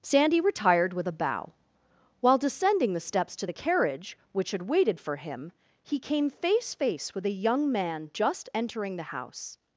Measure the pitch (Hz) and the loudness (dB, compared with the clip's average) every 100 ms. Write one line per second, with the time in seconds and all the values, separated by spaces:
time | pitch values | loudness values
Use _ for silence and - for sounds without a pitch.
0 | - 277 302 330 370 - 202 175 185 180 | 4 4 4 4 2 2 4 4 2 -2
1 | 175 160 151 104 - _ _ _ _ _ | -6 -2 -2 -2 -8 _ _ _ _ _
2 | _ _ 247 262 277 - 370 403 233 175 | _ _ 4 4 2 0 2 4 2 0
3 | - 190 175 - 175 - 311 359 175 135 | -2 -2 -2 -6 -8 -4 0 2 2 -2
4 | 190 - _ 196 180 190 185 330 285 170 | -10 -16 _ -4 -2 -4 0 2 2 0
5 | - 139 156 127 156 _ _ _ - 285 | -4 -6 -6 -8 -10 _ _ _ -6 -6
6 | - 302 294 - 349 440 - - 262 156 | 0 0 0 0 2 2 0 -2 -2 -2
7 | - 196 190 196 214 262 294 226 175 160 | -6 -4 -4 0 0 2 0 0 -2 -4
8 | 156 - 220 370 - 220 233 226 196 180 | -8 0 0 0 -6 -4 -4 -4 -6 -6
9 | 151 139 117 - - - _ | -8 -8 -10 -12 -16 -18 _